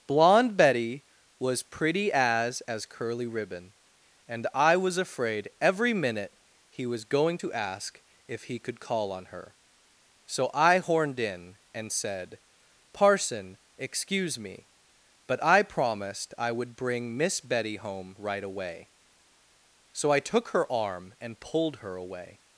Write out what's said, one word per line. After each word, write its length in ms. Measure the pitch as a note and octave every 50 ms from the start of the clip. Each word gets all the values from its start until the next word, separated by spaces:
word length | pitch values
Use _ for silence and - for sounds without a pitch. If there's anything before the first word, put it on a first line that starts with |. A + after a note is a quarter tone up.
| _
"Blonde 500 | - C#3 D3+ D#3+ F3 G3 A3+ B3+ B3 G3+
Betty 480 | F#3 E3 C#3 B2+ A#2+ A#2 A2+ B2 D3 _ _ _ _ _ _ _ _
was 240 | C3 B2+ B2+ B2 -
pretty 480 | _ - - D#3+ D#3 E3 G3 G#3 G3+
as 500 | - C#3 B2+ A#2+ A2+ A2+ A#2 B2 B2 -
as 240 | - - A2+ G#2+ -
curly 420 | _ - - A#2+ A2+ A#2 A#2+ B2
ribbon 460 | A#2 A2 A2 G#2+ F#2 F#2 F2 F2+ F#2 _ _ _ _ _ _ _ _ _ _ _
and 200 | - A#2 A#2 A#2 - -
I 220 | C3 D3 D#3+ E3+
was 200 | F#3 F#3+ F#3 F3
afraid 520 | F3+ F#3 - - - B2 A2+ G#2+ G#2+ G2+ - _ _
every 340 | D3 F3 G3 F#3+ A#3 A#3+ A#3
minute 460 | G3 D3 B2 A2 G#2 G2+ - _ _ _ _ _ _ _ _
he 160 | _ - B2+
was 180 | A#2+ A#2+ A2+ A2
going 320 | _ - C#3 D3+ E3 E3+
to 160 | F3 - -
ask 500 | - A#2 G#2 F#2+ F#2+ G2+ - - _ - _ _ _ _ _
if 180 | - A#2+ A2+ -
he 140 | - B2+ A2+
could 200 | - - A#2+ -
call 320 | - - A#2+ A2 G#2 G2
on 160 | F#2+ F#2 F#2
her, 300 | - - F2+ F2 - _ _ _ _ _ _ _ _ _ _ _ _ _ _ _
so 240 | - - - C3 B2
I 260 | - C#3 D#3 E3+ F3+ F#3
horned 400 | - E3+ E3 D#3+ D#3 D3 C3 B2
in 380 | A#2 G#2 F#2 F2 F2 F2+ G#2 _ _ _
and 180 | - A2+ A2 G#2+
said, 480 | - - - G#2+ G2 F#2 F2+ F2+ - - _ _ _ _ _ _ _ _ _ _
'Parson, 640 | - - G3+ G3+ G3+ F#3+ - - B2 G#2+ F#2+ F#2 F#2+ _ _ _ _ -
excuse 600 | C3 B2+ - - - - F#3+ G3 F#3 D#3+ B2+ B2
me, 300 | G#2+ F#2+ F#2 - _ _ _ _ _ _ _ _ _ _ _ _ _
but 160 | - B2+ -
I 200 | C#3 D#3 F3+ G3+
promised 720 | G#3 - - E3+ C#3 A#2+ A2 G2+ G2+ G2 G2+ - - - -
I 160 | - A#2+ A#2+
would 240 | A#2 A#2 A#2+ A#2+ A#2
bring 400 | - B2+ B2 B2 A#2+ A#2+ A#2+ A#2
Miss 240 | C3 D#3+ F#3+ - -
Betty 360 | - B2 B2+ A#2 A2 A2 G#2+
home 380 | F#2+ G2+ G#2+ G2 F#2+ F#2 F#2 F#2+ G2
right 260 | G2+ G#2 G2+ G2+ G2
away.' 460 | G2 F#2+ G2 F#2 F2 E2+ E2 - _ _ _ _ _ _ _ _ _ _ _ _ _ _ _ _ _ _ _ _ _
"So 180 | _ - - D3
I 100 | C#3+ C#3+
took 280 | - - - A#3 A3+ -
her 220 | - F#3 D3+ -
arm 440 | C3+ A#2 G#2+ G2+ F#2 F2+ F#2 F#2 - _
and 200 | A#2+ A#2 A2+ _
pulled 360 | - - - D#3+ E3 D#3+ C3
her 200 | A2 - G2 F#2
away. 440 | F2+ F2+ F2+ F#2 F2+ F2 - G2+ _ _ _ _